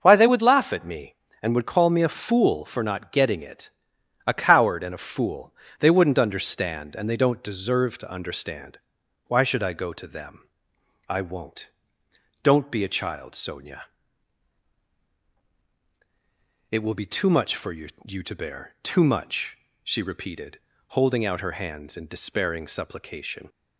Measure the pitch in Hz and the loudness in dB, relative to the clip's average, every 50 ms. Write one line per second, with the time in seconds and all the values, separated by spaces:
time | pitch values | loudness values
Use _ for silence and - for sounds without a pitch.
0 | _ 175 208 196 220 247 247 214 226 240 277 277 - - - 87 80 87 85 76 | _ 10 10 10 8 6 6 4 4 4 4 4 2 -2 -6 -6 -6 -8 -10 -10
1 | 71 - _ _ _ _ _ _ - 117 117 123 117 - - 185 170 170 170 170 | -10 -16 _ _ _ _ _ _ -2 0 0 0 -2 2 2 4 4 4 4 2
2 | 170 156 - - - - 233 247 226 143 85 76 76 - - 127 110 107 101 92 | 2 0 -2 -6 -4 0 2 4 4 4 2 0 -6 -6 -6 -4 -2 -2 -4 -6
3 | - _ - 139 135 120 104 80 73 67 60 - - - _ _ _ _ _ _ | -8 _ 2 2 2 2 2 -4 -6 -14 -12 -12 -14 -14 _ _ _ _ _ _
4 | _ _ _ _ _ - 120 - - - 170 143 117 104 87 87 87 90 90 90 | _ _ _ _ _ -4 -4 0 6 8 8 8 8 4 2 -2 -6 -6 -8 -8
5 | - - - - 123 98 80 69 - - _ _ - - - _ - 156 170 185 | -10 -8 -2 -2 -2 -2 -2 -8 -12 -16 _ _ -20 -20 -6 _ 4 6 6 6
6 | 175 151 127 135 120 107 95 95 - - - - 98 87 80 78 73 73 - - | 6 6 4 4 2 2 0 -2 -2 -4 -2 -2 -4 -4 -4 -8 -10 -12 -10 -6
7 | 104 110 117 110 131 127 120 101 - 104 98 90 95 113 127 127 127 120 - - | -4 -4 0 2 2 0 0 -2 -8 -8 -8 -6 -2 0 0 0 0 -2 -4 -10
8 | - - 90 92 87 87 85 - - 85 80 73 69 71 - - _ _ _ _ | -12 -10 -10 -8 -8 -6 -6 -6 -6 -6 -10 -10 -14 -18 -20 -20 _ _ _ _
9 | _ _ _ _ _ _ 123 123 131 - - 113 101 92 87 82 92 87 82 - | _ _ _ _ _ _ 2 2 2 2 0 -2 -2 -2 -4 -4 -8 -8 -8 -10
10 | - 76 - 78 73 73 - - _ _ _ _ _ _ _ _ _ _ _ _ | -14 -14 -12 -14 -14 -14 -18 -20 _ _ _ _ _ _ _ _ _ _ _ _
11 | _ - 95 98 95 85 92 90 78 71 _ - - _ _ _ _ _ _ _ | _ -6 -4 -4 -4 -4 -8 -10 -10 -10 _ -16 -16 _ _ _ _ _ _ _
12 | _ _ _ _ _ _ _ _ _ 143 143 147 135 143 - 110 98 95 - - | _ _ _ _ _ _ _ _ _ 4 4 4 2 -2 -2 -2 -2 -2 -4 -4
13 | 101 87 80 71 65 64 - - - - 76 71 69 73 67 - - _ _ _ | -4 -6 -8 -8 -14 -12 -8 -8 -8 -8 -8 -12 -14 -16 -16 -16 -18 _ _ _
14 | _ _ _ _ _ _ _ _ _ _ _ _ _ _ _ _ _ _ _ _ | _ _ _ _ _ _ _ _ _ _ _ _ _ _ _ _ _ _ _ _
15 | _ _ _ _ _ _ _ _ _ _ _ _ _ _ _ _ _ _ _ _ | _ _ _ _ _ _ _ _ _ _ _ _ _ _ _ _ _ _ _ _
16 | _ _ _ _ _ _ _ _ _ _ _ _ _ _ - 113 107 110 107 98 | _ _ _ _ _ _ _ _ _ _ _ _ _ _ -4 -2 -2 -2 -4 -4
17 | 104 - - - - 190 175 139 98 - - - - 101 85 80 78 76 _ _ | -4 -4 -2 2 4 4 4 4 4 2 -6 -6 -6 -8 -8 -8 -12 -16 _ _
18 | - - 98 95 87 - - - 85 76 69 67 - - _ _ - - - 185 | -16 -10 -10 -8 -8 -8 -8 -8 -8 -10 -8 -12 -16 -18 _ _ -8 0 2 2
19 | 165 143 120 92 - - - - - - - _ _ _ _ _ _ - - 117 | 4 4 2 0 -2 -6 -8 -8 -8 -10 -12 _ _ _ _ _ _ -6 -6 -4
20 | 95 92 87 - - 98 82 82 73 - - _ _ _ _ _ _ _ - 131 | -4 -6 -8 -8 -10 -12 -10 -10 -14 -16 -18 _ _ _ _ _ _ _ 0 2
21 | 131 131 127 117 110 101 92 87 98 90 82 - 98 82 78 73 76 73 - 87 | 2 2 2 0 0 0 -2 -4 -4 -8 -6 -6 -8 -8 -8 -10 -12 -14 -14 -14
22 | 80 78 - 90 - - _ 107 95 87 82 82 78 - - - 85 _ - 78 | -12 -10 -6 -6 -6 -4 _ -2 -2 -2 -4 -6 -6 -6 -6 -6 -6 _ -12 -16
23 | - - - 76 - - - - - - _ _ _ _ _ | -14 -14 -14 -12 -10 -12 -12 -12 -14 -20 _ _ _ _ _